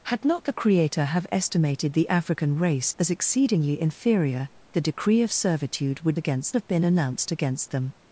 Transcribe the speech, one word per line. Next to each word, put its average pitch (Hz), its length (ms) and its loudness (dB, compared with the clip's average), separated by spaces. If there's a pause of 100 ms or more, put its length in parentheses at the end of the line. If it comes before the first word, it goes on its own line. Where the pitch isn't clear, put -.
Had - 220 -4
not 339 180 0
the 269 100 -4
Creator 165 520 2
have 170 260 -2
estimated 156 600 0
the 160 160 2
African 160 480 0
race 156 420 0
as 170 100 0
exceedingly 170 720 0
inferior, 156 720 0 (240)
the 170 80 0
decree 208 400 2
of 226 100 0
servitude 143 720 -2
would 160 180 0
against 151 400 -2
have 240 140 -2
been 170 160 2
announced 165 480 0
against 135 400 -4
them. 131 240 -4 (160)